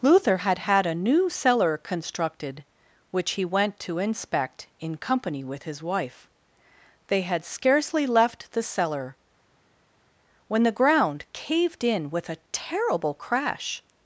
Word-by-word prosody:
Luther 270 - +6
had 185 -1 +1
had 195 -2 +3
a 165 - -1
new 275 - +3
cellar 245 - +3
constructed, 160 -4 -5 0.5
which 180 -1 0
he 195 - -1
went 200 +3 +1
to 170 -1 -5
inspect 200 -9 -3
in 160 -1 -7
company 180 - -2
with 135 +2 -9
his 155 -1 -9
wife. 175 -6 -4 0.8
They 195 -1 +2
had 175 -2 -2
scarcely 290 - +2
left 230 -1 +2
the 230 - -1
cellar, 150 - -3 1.3
when 220 +2 +2
the 230 - +5
ground 255 - +4
caved 335 -4 -1
in 200 -11 0
with 170 +2 -5
a 160 -1 -7
terrible 360 - -1
crash. 245 - -2
190 Hz, 135 wpm, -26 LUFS, 160-245 Hz, 1.3 s, Luther